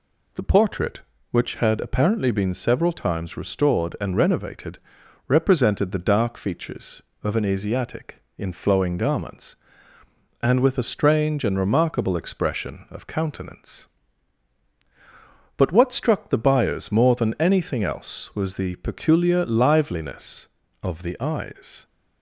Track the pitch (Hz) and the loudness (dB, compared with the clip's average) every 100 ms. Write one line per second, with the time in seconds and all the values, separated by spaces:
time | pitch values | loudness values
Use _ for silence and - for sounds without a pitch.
0 | _ _ _ - 196 190 220 - 78 - | _ _ _ -8 4 4 4 0 -4 -4
1 | _ _ _ 120 120 - 113 110 - - | _ _ _ 0 0 0 2 2 0 2
2 | 156 220 127 104 95 90 - 127 120 165 | 2 2 0 2 0 0 0 2 0 0
3 | 98 82 82 - - - 147 101 85 - | -2 -2 -4 -8 -8 0 2 2 -2 -4
4 | 101 92 170 156 104 - 87 - _ - | -2 2 2 0 -4 -10 -12 -12 _ -20
5 | - _ - 143 - 175 117 101 95 101 | -20 _ 0 2 4 4 4 2 -2 0
6 | 90 104 117 - 101 85 - - - - | 2 2 2 -2 -6 -6 -10 -12 -12 -16
7 | _ _ 104 110 104 98 104 123 120 - | _ _ -2 0 0 0 0 -2 -2 -8
8 | - - _ - 101 - - 98 90 87 | -14 -20 _ -8 -8 -2 2 2 2 0
9 | 120 139 80 - - - _ _ - - | -2 -2 -6 -12 -16 -16 _ _ -20 -20
10 | - _ _ _ 120 127 131 127 - - | -20 _ _ _ 0 4 4 2 -4 2
11 | 147 156 151 151 120 95 95 131 165 - | 2 2 0 0 0 0 2 2 0 -2
12 | 98 87 - - 80 - - 80 - - | -2 -2 -6 -2 -2 -2 -10 -12 -16 -16
13 | - 160 160 - - - - - - _ | -8 -4 -4 -6 -14 -14 -16 -16 -18 _
14 | _ _ _ _ _ _ _ _ _ _ | _ _ _ _ _ _ _ _ _ _
15 | - - - _ _ - 135 180 254 - | -20 -20 -20 _ _ 0 4 4 4 2
16 | - 208 - 117 135 135 90 76 - 104 | 2 0 0 0 2 4 2 -2 0 2
17 | 127 120 110 - 170 196 - 127 87 - | 4 4 0 0 2 2 0 -4 -2 -4
18 | - - - - 95 - 92 90 - - | -10 -12 -8 -4 -4 -2 -4 -4 -6 -2
19 | - 165 175 175 175 113 131 156 143 82 | 2 4 4 0 0 2 4 2 0 -4
20 | 78 - - - - _ _ _ 95 82 | -6 -10 -12 -12 -14 _ _ _ -6 -6
21 | 87 - 143 147 53 - - - - _ | -6 -4 -4 -4 -6 -12 -14 -16 -18 _
22 | _ _ | _ _